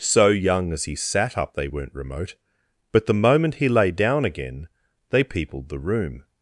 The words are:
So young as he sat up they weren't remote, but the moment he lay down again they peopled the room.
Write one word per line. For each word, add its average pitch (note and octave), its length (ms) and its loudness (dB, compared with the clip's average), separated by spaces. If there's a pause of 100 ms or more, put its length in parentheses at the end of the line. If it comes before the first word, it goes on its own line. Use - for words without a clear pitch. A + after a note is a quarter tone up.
So G#2 260 4
young F#2 440 2
as D#2 120 -6
he D2+ 100 -8
sat - 420 -4
up D#2+ 200 -6
they C#2+ 120 -4
weren't C#2+ 300 -8
remote, C#2 400 -8 (560)
but - 160 2
the G#2+ 80 2
moment C#3+ 400 4
he C#3+ 120 0
lay A2+ 220 4
down A2+ 360 0
again D2 420 -6 (420)
they C3+ 140 2
peopled C#2 460 -6
the C#2+ 100 -8
room. D#2 440 -4 (180)